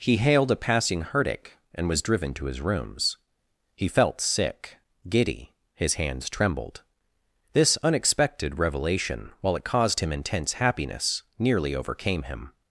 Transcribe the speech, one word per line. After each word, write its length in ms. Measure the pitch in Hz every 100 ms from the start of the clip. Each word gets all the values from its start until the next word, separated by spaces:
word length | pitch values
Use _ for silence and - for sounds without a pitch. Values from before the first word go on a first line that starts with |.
He 160 | - 113
hailed 320 | 135 147 131
a 60 |
passing 480 | 110 - 117 - 87
herdic 560 | 80 139 87 - - - _
and 120 | - 85
was 140 | 78
driven 320 | - 110 71
to 120 | 67
his 140 | 69 64
rooms. 580 | 78 95 53 52 - - _ _ _ _ _
He 120 | - 95
felt 320 | - 98 -
sick, 580 | - - 82 - - - _ _ 92
giddy, 460 | 113 101 62 62 _ _
his 180 | _ 80
hands 340 | - 76 64 -
trembled. 540 | - 104 67 50 - _ _ _ _ _ _ _
This 240 | 143 156 -
unexpected 760 | 160 156 - - 147 - 73 69
revelation, 720 | 82 69 76 95 - 58 - -
while 140 | 95
it 80 | 87
caused 360 | - 123 113 -
him 120 | 82
intense 420 | 73 - 92 73
happiness, 680 | - 127 - 69 - - - _ -
nearly 380 | 120 110 73
overcame 480 | 67 64 65 - 87
him. 280 | 67 65 71 _ _